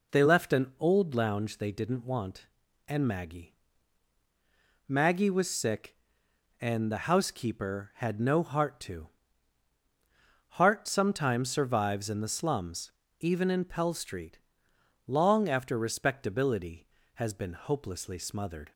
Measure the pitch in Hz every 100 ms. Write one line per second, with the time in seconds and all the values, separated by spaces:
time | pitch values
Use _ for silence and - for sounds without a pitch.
0 | _ 143 143 170 - 135 131 - 160 196
1 | 175 120 110 101 107 - 107 101 110 127
2 | 117 127 95 - - _ _ _ - 147
3 | 135 95 85 87 85 _ _ _ _ _
4 | _ _ _ _ _ _ _ _ - 139
5 | 160 180 202 185 180 - 120 107 - _
6 | _ _ _ _ _ _ 120 113 110 104
7 | 151 180 - - 117 101 98 101 101 -
8 | 117 107 123 160 160 143 147 - - 85
9 | 80 _ _ _ _ _ _ _ _ _
10 | _ _ _ _ _ - 185 214 - -
11 | 196 196 139 120 127 - 131 117 104 101
12 | 98 104 107 - 165 123 87 85 - _
13 | _ _ 165 180 185 185 180 - 170 165
14 | - 92 82 - _ _ _ _ _ _
15 | - 139 180 214 196 131 - 120 113 -
16 | 139 127 107 101 139 107 85 82 _ _
17 | _ - 117 98 95 87 - 143 104 90
18 | - 90 - 107 101 82 -